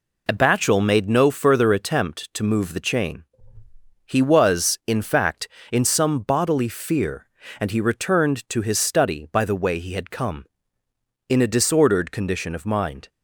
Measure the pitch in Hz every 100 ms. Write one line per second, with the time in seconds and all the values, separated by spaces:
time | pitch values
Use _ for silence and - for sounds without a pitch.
0 | _ _ - 107 135 196 - 101 104 107
1 | 98 117 139 - 143 131 113 98 - 151
2 | 90 - - - 107 107 92 85 - 127
3 | 87 69 - _ - - - - - _
4 | _ 131 131 160 110 87 - - - 110
5 | - 151 90 - - - - 120 123 -
6 | 156 147 104 139 170 147 117 - - 160
7 | 85 69 _ _ - - 104 113 107 113
8 | - 185 151 135 - 120 107 104 - 170
9 | 123 76 76 110 107 98 92 85 90 90
10 | 90 - 123 73 - _ _ _ _ _
11 | _ _ _ 127 120 117 - 156 139 95
12 | 85 - 92 92 85 85 107 107 90 69
13 | - _